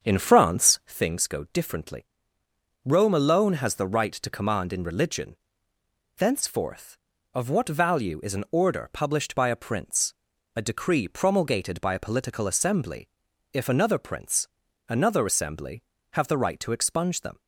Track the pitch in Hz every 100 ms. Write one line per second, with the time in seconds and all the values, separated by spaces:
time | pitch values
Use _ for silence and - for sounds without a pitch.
0 | - 95 - 240 95 90 - - _ -
1 | 85 87 - 73 73 175 160 82 - 64
2 | _ _ _ _ _ _ _ _ 127 165
3 | 214 165 143 175 208 165 123 - 95 110
4 | 107 - - - 104 104 90 92 85 87
5 | - - - - _ _ _ _ _ _
6 | _ - 196 277 - - 78 - - -
7 | _ _ _ 127 120 180 247 147 175 170
8 | 98 78 101 98 - 165 185 - - -
9 | 147 151 - - 123 117 - 104 - -
10 | - _ _ _ _ - 107 - - 170
11 | 95 - 190 196 160 104 95 87 95 92
12 | - 123 127 - 101 - 175 202 85 64
13 | - _ _ _ _ 135 131 131 214 165
14 | - 67 - - - _ _ _ _ 117
15 | 208 196 98 - 76 76 67 104 _ _
16 | _ - 147 147 98 - - 117 - 165
17 | 180 175 - -